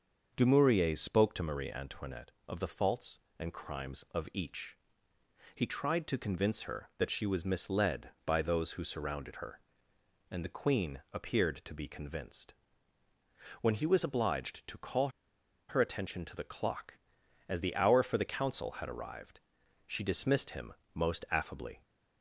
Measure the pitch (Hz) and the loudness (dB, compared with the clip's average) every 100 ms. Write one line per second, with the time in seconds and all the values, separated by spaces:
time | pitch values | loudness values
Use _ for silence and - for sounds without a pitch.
0 | _ _ _ - 123 139 139 104 82 78 | _ _ _ 4 6 8 8 6 4 2
1 | - 110 110 - 82 71 65 57 69 - | 4 6 6 2 -2 -2 -4 -6 -10 -10
2 | 67 60 - _ - 90 95 - 98 117 | -10 -10 -14 _ -10 -6 -6 0 0 2
3 | - - _ _ 85 - - 69 67 67 | -4 -8 _ _ -8 -8 -8 -8 -6 -8
4 | - 87 78 101 80 - - - _ _ | -4 -4 -4 -6 -6 -8 -14 -16 _ _
5 | _ _ _ _ - - 117 - 143 170 | _ _ _ _ -20 -4 -2 0 0 0
6 | 156 127 110 87 101 110 - 53 - _ | 0 -2 -2 2 2 0 -4 -8 -10 _
7 | 90 - 104 92 92 92 - 98 98 64 | -2 0 2 0 2 -2 0 2 2 0
8 | - _ - 80 78 85 80 - 80 78 | -8 _ 0 2 4 2 0 -4 -4 -4
9 | 73 73 64 - 55 - _ _ _ _ | -4 -4 -8 -10 -12 -12 _ _ _ _
10 | _ _ _ 90 82 - 143 131 82 69 | _ _ _ -6 -6 -2 0 2 0 -6
11 | _ 101 - 117 87 69 - 76 71 - | _ -10 -2 2 2 0 -10 -8 -8 -8
12 | 71 76 62 - - _ _ _ _ _ | -8 -8 -8 -12 -14 _ _ _ _ _
13 | _ _ _ _ - - 117 107 156 185 | _ _ _ _ -18 0 0 2 2 2
14 | 147 123 107 69 65 - - - - 127 | 4 2 2 0 -4 -10 -12 -12 -4 0
15 | 135 - _ _ _ _ - 135 117 - | 0 -4 _ _ _ _ -4 0 0 0
16 | 95 92 85 - - - 113 117 - - | -6 -6 -8 -8 -10 -4 -2 -4 -12 -20
17 | _ _ _ _ - 90 92 - 98 123 | _ _ _ _ -6 -2 -2 4 6 6
18 | 123 107 101 - 135 - 58 - - 82 | 4 0 -2 -2 -2 -2 -6 -6 -8 -6
19 | - 55 - - _ _ _ _ - - | -8 -10 -16 -20 _ _ _ _ -10 -4
20 | 98 90 - 139 - 67 57 - _ 80 | 0 2 4 2 2 -6 -10 -14 _ 0
21 | 82 82 - 80 - 69 58 - _ _ | 0 0 0 -2 -2 -10 -10 -12 _ _
22 | _ _ | _ _